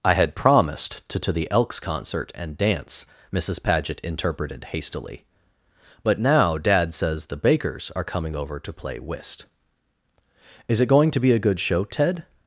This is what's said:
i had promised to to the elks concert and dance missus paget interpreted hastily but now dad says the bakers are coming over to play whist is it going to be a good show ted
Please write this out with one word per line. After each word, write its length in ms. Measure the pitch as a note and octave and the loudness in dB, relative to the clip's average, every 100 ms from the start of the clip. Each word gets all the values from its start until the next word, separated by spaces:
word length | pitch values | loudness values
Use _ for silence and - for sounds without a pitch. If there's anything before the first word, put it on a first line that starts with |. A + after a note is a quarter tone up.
i 100 | F#2+ | 4
had 200 | F2 D#2+ | 4 2
promised 720 | - C3 C#3 D#2+ D2+ - - - | 2 4 4 4 -2 -8 -8 -6
to 100 | - | -4
to 120 | - | -2
the 180 | E2 D#2+ | -2 0
elks 280 | G#2+ A#2+ - | 0 0 -4
concert 540 | - D#2+ - D#2+ - | -4 -6 -4 -6 -6
and 220 | - E2 D2 | -10 -10 -2
dance 480 | G#2 E2 - - - _ _ | 0 0 -2 -6 -6 _ _
missus 280 | F#2 - F2 | -2 -2 -2
paget 420 | - D#2+ D#2 D#2 | 0 0 -2 -8
interpreted 640 | E2+ D#2+ F2 D2+ D2 B1+ | -6 -4 -4 -4 -6 -8
hastily 600 | - E2 - D2+ G1+ - _ _ _ _ _ _ _ _ | -8 -8 -6 -8 -10 -14 _ _ _ _ _ _ _ _
but 160 | A2 G2 | 0 2
now 380 | B2 D3+ F2+ D#2+ | 4 4 4 2
dad 380 | G2+ G2 E2+ | 2 2 2
says 320 | - E2 D#2 - | 0 -2 -2 -6
the 100 | D2+ | 0
bakers 540 | A#2 D3+ - B1 - | 2 2 0 -6 -6
are 140 | - | -6
coming 300 | F2 F#2 D#2+ | -4 -4 -2
over 240 | D2 C#2+ D2 | -4 -6 -8
to 140 | - | -10
play 260 | - C#2+ A#1+ | -8 -8 -8
whist 460 | D#2 D#2 - - - _ _ _ _ _ _ _ _ _ - - - | -8 -8 -8 -10 -14 _ _ _ _ _ _ _ _ _ -20 -18 -2
is 120 | A2+ | 0
it 80 | B2 | 6
going 220 | C#3 D#3 | 6 6
to 100 | C3 | 4
be 120 | B2+ | 4
a 120 | A#2 | 4
good 160 | G#2 F2+ | 4 2
show 240 | - F2 | 0 0
ted 400 | G#2 - D3 F3 - _ | 0 0 0 -2 -10 _